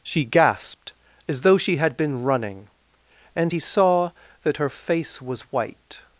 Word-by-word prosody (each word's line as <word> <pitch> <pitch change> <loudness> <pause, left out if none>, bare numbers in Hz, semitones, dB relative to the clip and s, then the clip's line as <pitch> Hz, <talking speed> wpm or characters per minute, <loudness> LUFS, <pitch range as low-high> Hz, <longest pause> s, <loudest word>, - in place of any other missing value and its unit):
She 155 -4 -1
gasped 115 - +2 0.3
as 135 -5 -4
though 190 +1 +7
she 185 -2 +1
had 160 -4 0
been 140 -5 -2
running, 105 -7 -2 0.7
and 165 +1 0
he 170 -1 -2
saw 180 -2 +3 0.3
that 150 -1 0
her 145 -2 -1
face 165 -1 -4
was 125 -3 -7
white. - - -6
155 Hz, 155 wpm, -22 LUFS, 130-170 Hz, 0.7 s, though